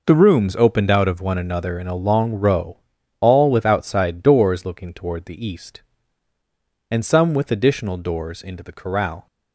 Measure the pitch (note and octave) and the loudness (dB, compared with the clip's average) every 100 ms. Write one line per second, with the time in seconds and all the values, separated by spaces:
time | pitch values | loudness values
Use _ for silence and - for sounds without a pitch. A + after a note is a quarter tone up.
0 | - D#3 G3+ D3+ G2 F#2 A#2 - G2+ G2+ | 4 6 6 6 0 2 2 2 2 2
1 | F#2+ F2 F#2+ F2+ F2+ F2 F2+ F2+ F2+ F2+ | 2 -2 -4 -4 -4 -6 -6 -8 -8 -6
2 | G2 A2 A#2 G#2+ G2+ F2+ F2 - _ _ | -2 -2 -2 -2 0 0 -4 -16 _ _
3 | _ _ A2 C3+ D3 A#2+ A2 G2+ - G2+ | _ _ 4 4 4 2 2 0 0 -2
4 | F2+ F2 C3+ C#3 G2 F2+ F#2+ E2+ F2+ - | -2 0 2 4 2 0 -8 -12 -16 -10
5 | F2 E2+ E2+ E2 A2+ E2+ - - _ _ | -10 -10 -12 -10 -10 -10 -16 -20 _ _
6 | _ _ _ _ _ _ _ _ _ A2+ | _ _ _ _ _ _ _ _ _ -6
7 | G#2+ D#3+ E3+ C#3+ - G#2+ B2+ - G#2 F2+ | 2 2 2 -2 -2 0 0 0 -8 -6
8 | F2 E2 D#2+ E2+ F#2+ F2 E2+ - F#2+ G2 | -6 -6 -8 -12 -14 -14 -16 -14 -6 -4
9 | F#2+ E2 _ _ _ | -4 -8 _ _ _